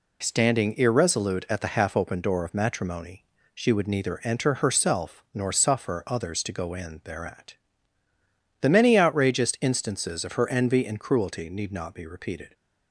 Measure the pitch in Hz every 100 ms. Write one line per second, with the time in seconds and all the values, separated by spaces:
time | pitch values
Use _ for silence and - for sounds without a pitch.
0 | _ _ - - 117 117 104 110 123 120
1 | 180 117 101 92 - 107 98 - 98 107
2 | 92 92 101 90 85 101 110 - 92 85
3 | 87 90 _ _ _ - - 104 101 98
4 | 92 85 113 117 151 131 143 - - 107
5 | 80 - _ 104 98 - - 135 - 87
6 | - 123 90 80 - 98 87 90 85 80
7 | - 80 85 - - - _ _ _ _
8 | _ _ _ _ _ _ 139 196 240 214
9 | 165 147 131 127 120 - 131 127 - 98
10 | 90 82 87 - 117 127 123 127 107 110
11 | - 127 92 - 82 95 101 98 82 -
12 | 82 87 - 87 - _ _ _ _